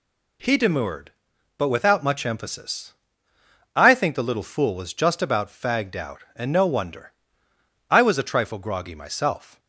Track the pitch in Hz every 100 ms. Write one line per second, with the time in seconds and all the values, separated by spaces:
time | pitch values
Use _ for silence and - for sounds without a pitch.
0 | _ _ _ _ - 277 226 147 107 76
1 | - _ _ _ _ _ 143 123 202 202
2 | 139 139 123 110 98 - - - - _
3 | _ _ _ _ _ _ _ - 214 247
4 | 175 135 120 110 95 - 135 92 90 -
5 | 165 - 160 113 101 - 127 117 101 90
6 | 76 69 - - 123 170 190 127 90 -
7 | - _ _ _ _ _ _ _ _ 190
8 | 247 139 - 131 110 104 98 95 87 78
9 | 73 - 143 104 - _